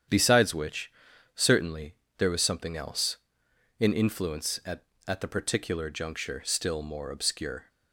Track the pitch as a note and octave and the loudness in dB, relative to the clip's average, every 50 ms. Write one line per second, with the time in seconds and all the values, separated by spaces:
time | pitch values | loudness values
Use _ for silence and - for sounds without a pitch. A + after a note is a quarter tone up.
0 | _ _ G2+ G2+ - - B2 B2 A2 - - D#2 D2+ D2 - - - - _ - | _ _ 2 4 6 8 8 8 6 4 0 -4 -6 -6 -6 -10 -12 -12 _ -20
1 | - - - - _ _ _ - - - B2+ - - E2 D#2+ D#2 D2+ D#2 - _ | -20 -20 -20 -20 _ _ _ 0 4 6 6 6 4 -2 -6 -8 -10 -12 -16 _
2 | _ _ _ - G2+ F#2 F2 E2+ - - F#2 F2 - E2+ E2 D#2 C#2+ - - - | _ _ _ 0 2 2 4 2 2 0 0 -2 -6 -8 -6 -6 -8 -6 -4 -2
3 | - - - _ _ _ _ _ _ _ _ _ _ _ _ _ A2+ G#2+ F2+ F2+ | -2 -2 -4 _ _ _ _ _ _ _ _ _ _ _ _ _ 2 2 4 4
4 | A2 G#2+ - - F#2+ E2+ D2+ D#2 - - - - _ F#2 F2 D#2+ _ _ _ _ | 2 0 0 -2 -4 -4 -2 -4 -4 -4 -4 -4 _ -8 -8 -8 _ _ _ _
5 | _ - F#2+ - - D#2+ - G2 - - - A2 - - F2+ E2 D#2+ D#2 D2+ - | _ -6 -4 -4 -4 -4 -4 -4 -2 0 -2 -2 0 -2 -4 -2 -4 -6 -6 -6
6 | E2 D#2+ D#2 - - - - D#2 - - - - - F2+ D#2+ D#2 D2+ D2+ D2+ D2 | -6 -6 -6 -8 -8 -6 -8 -8 -4 -4 -4 -2 0 -2 -2 -2 -4 -6 -8 -8
7 | D2 C2+ C#2 C#2+ - - - - D#2+ C#2+ B1+ - - _ _ _ _ _ | -8 -8 -8 -2 -2 -2 -2 -2 -6 -6 -6 -8 -12 _ _ _ _ _